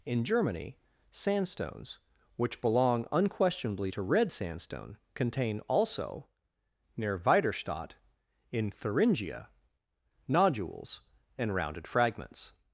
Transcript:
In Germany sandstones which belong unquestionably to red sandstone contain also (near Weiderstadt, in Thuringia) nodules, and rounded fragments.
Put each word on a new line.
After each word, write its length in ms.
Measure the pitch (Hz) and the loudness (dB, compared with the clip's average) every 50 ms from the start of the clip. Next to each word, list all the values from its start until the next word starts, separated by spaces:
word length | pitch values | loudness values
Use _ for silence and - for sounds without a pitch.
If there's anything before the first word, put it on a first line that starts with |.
| _ | _
In 180 | 139 123 120 117 | 0 0 0 0
Germany 560 | 143 220 240 202 120 87 80 73 - 135 _ _ _ _ _ _ _ | 2 2 2 2 2 0 -2 -6 -10 -12 _ _ _ _ _ _ _
sandstones 880 | - - - 196 202 202 190 175 - - 92 73 - - 123 - - - _ _ _ _ _ _ _ | -14 -4 0 0 2 2 0 -2 -2 -4 -6 -6 -6 -12 -14 -14 -16 -18 _ _ _ _ _ _ _
which 240 | - 120 120 - - | -2 -2 -2 -2 0
belong 440 | - 117 110 123 127 127 120 117 113 - | 2 4 4 6 6 4 4 2 0 0
unquestionably 800 | - 156 196 196 - - 190 180 - - - 110 101 95 98 | 2 2 2 2 4 4 2 2 2 0 -4 -2 -2 0 -2
to 160 | 98 - 110 95 | -2 -2 -4 0
red 280 | 92 147 214 240 175 | 2 2 2 2 2
sandstone 680 | - - 101 85 82 82 - - - 60 - - 107 - _ _ | -2 -4 -4 -4 -4 -6 -8 -8 -8 -10 -10 -12 -14 -18 _ _
contain 480 | _ - 131 120 - 135 127 113 107 107 | _ -2 -2 0 0 0 0 0 -2 -4
also 680 | - - 127 170 226 226 - - 90 50 - - - _ _ _ _ _ _ _ _ _ _ _ _ _ _ | -2 0 2 2 2 0 -2 -6 -6 -6 -6 -10 -12 _ _ _ _ _ _ _ _ _ _ _ _ _ _
(near 200 | - 110 104 98 | -4 -2 -2 -2
Weiderstadt, 760 | 87 85 120 156 202 160 110 98 - - - 82 80 80 - - _ _ _ _ _ _ _ _ _ _ _ | 0 4 4 4 4 4 0 -4 -4 -6 -6 -6 -6 -8 -12 -14 _ _ _ _ _ _ _ _ _ _ _
in 220 | - 113 110 101 | -2 -2 -2 -2
Thuringia) 760 | - _ - 107 104 139 214 247 190 - 104 80 64 58 - - _ _ _ _ _ _ _ _ _ _ _ _ _ _ _ | -4 _ -6 -2 2 4 4 4 4 2 -2 -6 -8 -10 -14 -16 _ _ _ _ _ _ _ _ _ _ _ _ _ _ _
nodules, 760 | - 135 165 196 190 139 110 90 - 50 - - - - - _ _ _ _ _ _ _ - | 2 4 4 4 4 4 0 -4 -6 -6 -10 -10 -12 -12 -14 _ _ _ _ _ _ _ -4
and 160 | 120 110 98 | -2 0 0
rounded 320 | 92 82 73 78 87 80 | 0 -2 -2 -4 -8 -10
fragments. 640 | - - 123 120 117 107 - 71 - - - - - _ _ _ _ | 0 2 4 4 4 2 -4 -12 -12 -10 -12 -12 -12 _ _ _ _